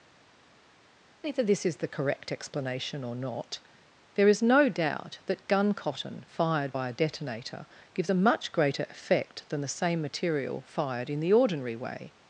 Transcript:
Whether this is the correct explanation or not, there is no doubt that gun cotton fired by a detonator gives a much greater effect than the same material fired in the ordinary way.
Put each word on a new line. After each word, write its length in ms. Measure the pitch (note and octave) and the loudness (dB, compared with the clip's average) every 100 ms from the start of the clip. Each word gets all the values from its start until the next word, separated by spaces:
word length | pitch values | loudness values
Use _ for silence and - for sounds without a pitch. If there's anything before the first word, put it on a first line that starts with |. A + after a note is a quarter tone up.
| _ _ _ _ _ _ _ _ _ _ _ _ | _ _ _ _ _ _ _ _ _ _ _ _
Whether 200 | D#4 C4+ | -4 0
this 240 | G#3 G3 F#3 | 2 4 2
is 120 | D3+ | -2
the 100 | D#3+ | -6
correct 440 | - C#3 - - | -2 -2 -2 -6
explanation 720 | D3 - D3+ C3 B2+ - D3 | -10 -6 -6 -4 -4 -6 -8
or 120 | B2 B2 | -6 -6
not, 440 | C3 A#2 - - - - _ _ _ | -6 -8 -10 -14 -16 -20 _ _ _
there 140 | - G3+ | 4 6
is 140 | G3+ | 6
no 280 | A3+ C4+ C#4 | 6 6 6
doubt 480 | F3 D#3 - - - - | 2 -2 -2 -8 -12 -4
that 220 | F#3+ - | -4 2
gun 260 | G3 G#3 | 2 4
cotton 500 | G3+ D#3 C3+ C3+ A#2 - | 0 -4 -6 -10 -12 -12
fired 480 | - E3 D#3+ C#3 | 0 2 2 0
by 180 | C3 B2+ | -4 -4
a 40 | |
detonator 760 | A#2+ D#3 - C#3+ A2+ - - - - - | 0 0 0 -8 -8 -10 -12 -16 -20 -8
gives 160 | - E3+ | -4 0
a 60 | |
much 380 | F#3 G#3 D#4 - | 4 4 2 -2
greater 340 | - C#3+ C#3 - | 2 2 0 -6
effect 600 | - - D#3+ - - - | -10 2 2 2 -12 -8
than 120 | D3+ | -6
the 60 | C#3 | -4
same 340 | - F3 E3+ | -2 -2 0
material 600 | D3 - F3+ D3+ B2+ C3 | -2 -4 -2 -2 -2 -6
fired 440 | - - C#3 B2 B2 | -6 -4 -4 -4 -4
in 100 | D3 | -2
the 140 | E3 | 4
ordinary 420 | G#3+ B3+ D#3 B2 | 4 4 0 -4
way. 380 | A2+ A#2+ A#2+ - _ | -6 -8 -10 -14 _